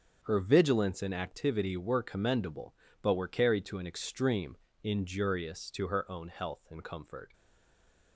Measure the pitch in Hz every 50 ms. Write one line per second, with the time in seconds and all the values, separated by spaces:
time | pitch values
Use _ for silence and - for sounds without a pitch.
0 | _ _ _ _ _ - 107 101 95 98 135 170 175 143 127 110 104 98 92 -
1 | 98 95 92 90 92 - - - - 143 123 104 95 95 92 90 90 107 127 123
2 | 117 - - 98 101 120 131 120 92 87 76 69 62 - _ _ _ _ _ _
3 | - 104 95 92 92 87 - - 123 120 113 101 95 - 104 95 90 85 - -
4 | - - - - 127 135 120 101 85 67 - - _ _ _ _ - 107 104 101
5 | 95 90 90 98 101 98 95 90 85 78 - - - - - - 98 87 98 98
6 | - - 92 87 82 85 - - 92 82 71 _ _ _ 82 80 - - - 82
7 | - _ - 65 50 _ _ _ _ _ _ _ _ _ _ _ _ _ _ _
8 | _ _ _